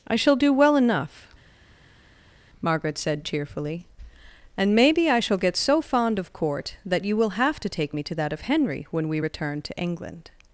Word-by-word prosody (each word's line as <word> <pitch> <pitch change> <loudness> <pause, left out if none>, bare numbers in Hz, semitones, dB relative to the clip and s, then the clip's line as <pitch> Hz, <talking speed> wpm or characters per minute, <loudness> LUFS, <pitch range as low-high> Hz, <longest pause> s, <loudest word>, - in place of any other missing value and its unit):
"I 225 - 0
shall 280 +5 +5
do 285 +1 +4
well 290 +2 +6
enough," 245 -5 0 1.3
Margaret 160 -2 -1
said 150 -1 -3
cheerfully, 150 +2 -6 0.7
"and 195 +2 +2
maybe 310 +7 +5
I 240 -3 +4
shall 200 -2 +1
get 185 -2 0
so 285 - +3
fond 235 -8 0
of 185 - -6
court 150 -3 -5
that 185 -2 -1
you 210 +1 -1
will 220 -3 0
have 280 +5 +1
to 205 - -5
take 150 -4 -5
me 150 0 -5
to 170 - -7
that 155 -2 -3
of 155 - -7
Henry 275 - -1
when 160 -1 -3
we 155 0 -2
return 150 -1 -5
to - - -10
England." 170 -1 -8
185 Hz, 190 wpm, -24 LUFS, 155-245 Hz, 1.3 s, well